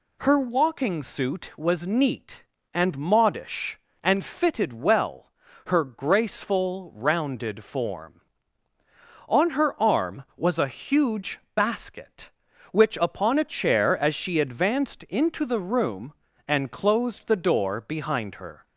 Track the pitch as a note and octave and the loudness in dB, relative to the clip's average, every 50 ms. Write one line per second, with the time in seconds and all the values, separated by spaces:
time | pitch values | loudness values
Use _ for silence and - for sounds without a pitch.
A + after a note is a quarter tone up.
0 | _ _ _ _ - C4+ C#4+ C#4+ C4 A#3+ A3+ C4 D4+ D#4+ D#4+ - C#4 G#3 F3 D#3+ | _ _ _ _ 2 4 4 4 2 0 0 2 0 0 0 -2 -2 -2 -2 -2
1 | C#3 - - - C3 B2+ D#3+ F#3+ - - - - D3+ E3+ F3+ D#3+ E3+ F3+ G#3 B3 | -6 -6 -4 -2 -2 -2 -2 -6 -10 -14 -12 -4 0 0 0 0 -2 -2 2 2
2 | C#4 B3 C#3+ - _ - - - _ _ _ _ _ _ _ F3 F3+ F#3 D3+ C3+ | 2 2 0 -4 _ -20 -20 -20 _ _ _ _ _ _ _ 0 0 0 0 -2
3 | D3 F3 G3+ A3+ A3+ G#3 C#3+ G2 - - - - - - - _ _ _ _ _ | 0 2 4 4 4 4 2 -2 -10 -10 -10 -8 -8 -8 -10 _ _ _ _ _
4 | - E3+ G3 G3 D#3 - - - E4+ E4+ - - G3+ C3 A#2 A2+ B2 F#3 A3 F#3+ | 2 2 2 2 -2 -8 -4 0 0 0 2 0 -4 -4 -4 -2 2 2 4 4
5 | A#2+ E2+ C2+ C2 _ _ _ _ _ - - - _ - F#3 E3+ D3 C3+ A#2 - | 2 -2 -6 -12 _ _ _ _ _ -20 -20 -20 _ 0 0 0 0 0 -8 -6
6 | C#3 C#3+ F#3 G#3+ A#3 G#3 - - - - G3+ F#3 F#3 F#3 F3+ F#3+ F#3 - - G#2+ | 2 2 2 2 2 -2 -8 -14 -4 -2 0 0 0 -2 -4 -6 -10 -14 -14 -2
7 | A2+ D3 E3 F3 D#3 C#3 C3 A2 A#2+ A2 G2+ A2 G#2 - - C3+ A#2+ G#2+ F#2 D#2+ | 0 0 2 2 0 -4 -4 -4 -4 -6 -6 -8 -14 -8 -4 -4 -2 -2 -4 -6
8 | D#2+ E2 _ _ _ _ _ _ _ _ _ _ _ _ _ _ _ _ _ _ | -10 -16 _ _ _ _ _ _ _ _ _ _ _ _ _ _ _ _ _ _
9 | - - - - - - E3+ C4 E4+ E4+ C4+ C4+ D#4 C#4+ - - G#3+ A3 D#3 A2+ | -20 -20 -20 -20 -4 2 4 4 4 4 2 2 0 0 2 2 2 4 4 2
10 | F#2+ F2+ F#2 B2 - _ _ - - F3 E3+ D#3+ D3 C3 - - - - C4+ D4 | 0 -2 -6 -10 -16 _ _ 0 0 0 2 2 -2 -2 -2 -12 -4 0 2 2
11 | D4 A#3+ A3 G#3+ F#3+ - - - _ _ _ - G#3 A#3 A3 - - - _ - | 2 2 -2 -4 -6 -8 -12 -12 _ _ _ 0 0 0 0 -8 -12 -16 _ -18
12 | - _ _ - - - _ _ _ _ _ _ - - - F#3+ A3 G#3+ - - | -18 _ _ -20 -20 -20 _ _ _ _ _ _ -20 -2 4 4 4 4 4 0
13 | E3+ E3+ _ - G3 A3 C4+ D4 D#4 - - - - E3 A#2+ G#2+ G#2 A#2+ F3 - | 0 0 _ 0 0 2 2 0 -2 -2 -6 -2 0 2 2 4 4 2 2 2
14 | - D3+ D3+ - - F#3 F3 D#3 D3 C3 A#2+ A#2+ F3 G3+ A#3+ C#4 C#4+ - - - | 0 -2 -2 -2 -6 -2 0 0 0 -2 -2 -2 0 0 0 0 -2 -4 -6 -16
15 | - _ - A3 D#4 E4 - - D#4 A#3 B3 G#3+ F3 F3+ A3+ B3+ G3+ B2 G2+ F#2 | -12 _ 0 0 0 0 0 -2 -4 -2 -2 -2 -2 0 0 0 0 0 -2 -6
16 | A2 D3 - _ _ _ _ _ _ - D3 C#3 C#3 B2 - - - G#3 G#3+ A#3 | -10 -12 -14 _ _ _ _ _ _ -2 0 0 0 -4 -8 0 2 2 2 2
17 | A#3+ B3 - - _ - A3 F#3 D#3 F#3 D3 A2 G2 F#2+ G2 A2+ G#2+ - D#3 D#3 | 0 -4 -6 -8 _ -2 0 2 2 2 2 2 2 0 -2 -6 -6 -6 -8 -6
18 | C#3+ D#3 D3 B2 A2 G2+ F#2 - F#2+ E2 D#2 - _ _ _ | -4 -2 -4 -4 -4 -6 -10 -12 -14 -14 -14 -16 _ _ _